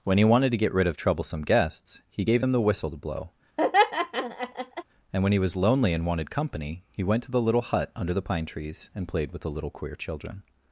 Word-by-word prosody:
When 95 0 +3
he 105 - +7
wanted 120 +5 +6
to 120 - +1
get 110 -1 +1
rid 95 -1 +3
of 85 - -2
troublesome 75 - -1
guests, - - +2
he - - -4
gave 120 +3 +3
them 130 0 +1
the 125 -2 +3
whistle 105 -1 +2
to - - -11
blow. - - -8 1.8
And 95 - 0
when 100 +1 +4
he 100 - +4
was 95 -1 +1
lonely 105 -1 +3
and 80 +1 -2
wanted 85 -3 -2
company, 90 - -5
he 95 - -3
went 110 +6 +1
to 130 - -14
the 125 -1 +2
little 115 +1 +3
hut 120 - -1
under 90 -1 -2
the 100 - 0
pine 90 -3 -3
trees 75 0 -9
and 90 -4 -6
played 80 -5 -3
with - - -10
the 80 - -5
little 75 0 -6
queer - - -9
children. 100 0 -9
95 Hz, 230 wpm, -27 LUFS, 85-115 Hz, 1.8 s, he